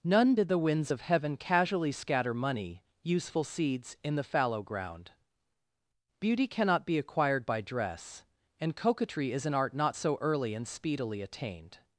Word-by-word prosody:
None 220 +9 +7
did 210 -6 +4
the 180 -1 +3
winds 155 -2 +2
of 140 -6 -1
heaven 150 -2 +1
casually 175 -2 +2
scatter 125 -4 0
money 110 -9 -3 0.2
useful 165 -2 0
seeds 135 -5 -3
in 150 0 -2
the 145 - -1
fallow 115 -4 +1
ground. 90 -4 -8 1.1
"Beauty 235 +6 +3
cannot 200 -8 +2
be 165 -2 +1
acquired 140 -4 +1
by 110 -2 0
dress, 100 -5 -6 0.4
and 160 -1 -2
coquetry 220 - 0
is 140 +3 -3
an 150 - 0
art 135 -1 +1
not 150 +2 +1
so 150 -4 0
early 140 -7 0
and 115 +2 -7
speedily 120 -6 -4
attained. 95 -3 -10
145 Hz, 160 wpm, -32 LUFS, 115-165 Hz, 1.1 s, None